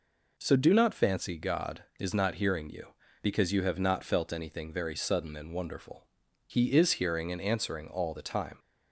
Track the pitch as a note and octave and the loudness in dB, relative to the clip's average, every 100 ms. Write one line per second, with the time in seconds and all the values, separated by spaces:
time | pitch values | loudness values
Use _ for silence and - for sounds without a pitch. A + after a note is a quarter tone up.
0 | _ _ _ _ - C3+ D3+ G#3 A#3 - | _ _ _ _ 2 6 8 6 4 2
1 | G#2+ F#2 - E2+ F2+ E2+ D#2 D#2+ - _ | 2 2 -4 -4 -2 -2 -4 -8 -16 _
2 | G2 G2+ F#2+ E2+ G2 F2 D#2 F2 - _ | -2 2 0 2 0 0 -4 -12 -16 _
3 | _ _ G#2 G#2 F2+ G2 F#2 E2+ F#2+ F#2 | _ _ 0 2 2 4 2 2 2 0
4 | - F#2 E2 E2+ D#2+ - D#2+ E2+ E2 D#2 | 0 0 0 -6 -6 -8 -6 -4 -4 -4
5 | - F#2 D#2 D2+ D#2 F2 E2+ - - - | -2 -2 -2 -10 -6 -6 -6 -8 -14 -18
6 | _ _ _ _ _ B2+ B2 C#3+ F3 - | _ _ _ _ _ 0 4 4 4 0
7 | F2+ E2 E2+ F2+ F#2+ A2+ - D#2+ D#2 F#2 | 0 -2 -2 -4 -2 -2 -2 -6 -6 -4
8 | E2+ D#2 - G#2+ D#2+ D#2 _ _ _ | -4 -4 -4 -4 -4 -12 _ _ _